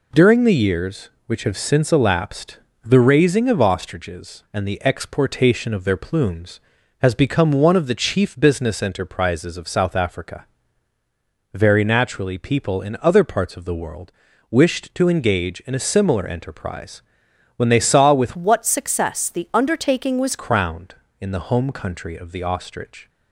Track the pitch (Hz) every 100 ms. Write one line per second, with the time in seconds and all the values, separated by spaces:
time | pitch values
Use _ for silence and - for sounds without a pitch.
0 | _ 151 190 240 240 160 104 85 92 101
1 | - _ - 117 110 98 - 147 156 160
2 | 110 87 101 - - - _ _ 113 123
3 | 123 143 180 196 247 208 104 90 - 90
4 | - 90 92 - _ 107 98 101 135 -
5 | - - 131 - 127 113 120 104 95 95
6 | - 165 113 85 85 - _ _ _ _
7 | 131 110 139 - 160 139 156 185 135 117
8 | - 190 202 - 147 135 120 - 101 90
9 | 92 - 92 85 87 85 82 107 92 -
10 | 90 - - - _ _ _ _ _ _
11 | _ _ _ _ _ 98 104 104 104 117
12 | 123 - 95 92 - 143 - 95 98 -
13 | 165 202 180 104 92 - 87 85 82 80
14 | 85 _ _ _ _ 113 170 - - -
15 | 175 170 113 95 90 90 - 131 - 208
16 | 202 110 90 87 82 80 87 - - -
17 | _ _ _ _ _ - 120 117 - 143
18 | 143 143 123 175 175 220 - - - -
19 | 165 - - 180 170 220 269 320 - 262
20 | 269 254 262 - - 110 87 85 92 -
21 | _ _ 98 95 - 123 135 - 95 87
22 | 87 82 87 87 87 90 - - - -
23 | - _ _